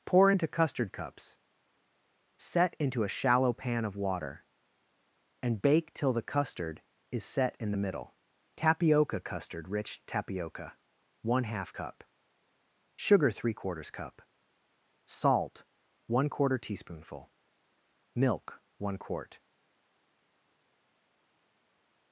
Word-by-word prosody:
Pour 195 +2 +8
into 185 -5 +3
custard 140 - +1
cups, - - -11 1.0
set 175 0 +1
into 130 -6 +1
a - - 0
shallow 125 +1 +4
pan 120 -2 -2
of 100 -1 -6
water, 95 -8 -4 1.0
and 115 -5 -1
bake 160 +3 +4
till 135 -3 +1
the 115 -1 -1
custard 115 - -3 0.3
is - - -3
set 130 -2 0
in 105 -3 -2
the 105 - -1
middle. 100 -1 -4 0.4
TAPIOCA 160 -2 +4
CUSTARD 85 0 -7
(RICH) 105 +2 -4
Tapioca, 90 -4 -5 0.4
one 125 +3 +2
half 105 -4 -5
cup. - - -9 0.9
Sugar, 175 - +6
three 115 +2 -2
quarters 90 -7 -6
cup. - - -11 0.8
Salt, - - +1 0.4
one 130 +5 +2
quarter 135 -2 +2
teaspoonful. 90 -8 -10 0.8
Milk, - - 0 0.2
one 100 -1 -4
quart. - - -8
120 Hz, 105 wpm, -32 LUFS, 100-145 Hz, 1.0 s, Pour